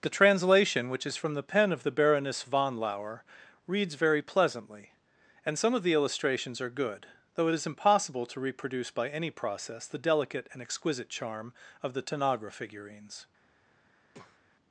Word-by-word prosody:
The - - -2
translation, 190 -9 +6
which 130 +2 -4
is 145 -3 -4
from 160 -1 -4
the 140 - -4
pen 205 +3 +4
of 165 - -3
the 145 - -1
Baroness 145 -3 +3
von 135 -1 0
Lauer, 110 +1 -6 0.4
reads 195 -2 -1
very 155 0 +3
pleasantly, 120 - -1 0.5
and 150 0 -2
some 225 +7 +3
of 245 - -1
the 175 -2 +3
illustrations 130 -3 0
are 125 - -3
good, 120 - -5 0.3
though 165 -1 +2
it 165 - +2
is 160 0 -4
impossible 200 -6 +2
to - - -11
reproduce 130 -1 -5
by 120 - -3
any 155 +2 -4
process 115 +1 -7
the 150 - -9
delicate 155 -5 0
and 130 - -14
exquisite 125 0 -4
charm 115 -1 -8 0.3
of 140 -2 -6
the 135 - -4
Tanagra 130 -8 -2
figurines. 105 -1 -14
140 Hz, 165 wpm, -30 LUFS, 120-165 Hz, 0.5 s, translation